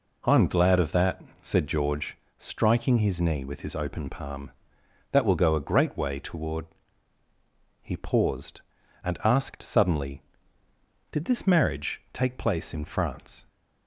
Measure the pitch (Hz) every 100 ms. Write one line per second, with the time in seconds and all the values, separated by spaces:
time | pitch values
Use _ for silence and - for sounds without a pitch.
0 | _ _ - 139 85 87 90 90 78 87
1 | 92 - - - - 92 76 78 73 73
2 | - - _ _ - - 110 120 - 120
3 | 104 85 85 76 67 71 80 78 76 -
4 | 71 - 71 69 69 _ _ _ _ _
5 | _ 139 113 85 82 78 73 98 160 -
6 | 71 69 - 78 80 80 80 _ _ _
7 | _ _ _ _ _ _ _ _ - 90
8 | - 120 87 65 - - _ _ _ _
9 | 90 87 107 131 - - - 120 92 78
10 | 69 67 _ _ _ _ _ _ _ _
11 | _ 147 175 240 - 175 92 71 - -
12 | _ - 127 127 117 85 - 78 76 -
13 | 80 64 - - - _ _ _